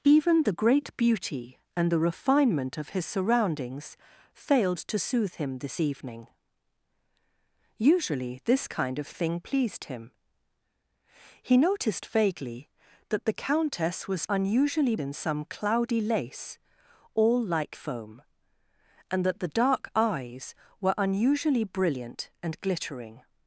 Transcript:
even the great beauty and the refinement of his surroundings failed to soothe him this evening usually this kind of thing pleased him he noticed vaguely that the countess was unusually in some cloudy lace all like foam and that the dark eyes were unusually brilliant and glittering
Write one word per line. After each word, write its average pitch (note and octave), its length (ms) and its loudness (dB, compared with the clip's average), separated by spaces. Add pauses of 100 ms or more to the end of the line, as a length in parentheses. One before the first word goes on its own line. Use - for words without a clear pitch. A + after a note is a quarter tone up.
even D#4 380 6
the A3 120 2
great B3 440 2
beauty F3 640 0 (180)
and E3+ 140 2
the E3 80 4
refinement E3+ 800 2
of D3+ 100 -8
his F3+ 160 -4
surroundings F3 920 -2 (380)
failed G3 460 0
to - 180 -6
soothe A3 380 -2
him C3+ 240 -4
this C#3 200 -8
evening C3 480 -4 (1500)
usually D3 720 2
this C4 200 2
kind C3 320 -2
of D3 80 -6
thing E3+ 360 -4
pleased - 440 -2
him A#2 260 -12 (1300)
he B3+ 160 4
noticed D#4+ 480 0
vaguely D3 640 -2 (400)
that - 160 -2
the A3+ 80 2
countess C#4 760 -2
was F#3+ 200 -4
unusually A#3 720 2
in C#3+ 120 -4
some D3+ 320 -4
cloudy A3+ 560 0
lace G#3 580 -4 (560)
all A#3 300 4
like E3 320 -2
foam A#2 500 -8 (880)
and F#3 160 0
that F#3 140 -2
the E3 140 -4
dark B3+ 420 0
eyes C3+ 580 -2 (260)
were F#3 160 0
unusually A3+ 680 0
brilliant C#3 680 -4 (140)
and D#3+ 160 -6
glittering B2+ 640 -6 (220)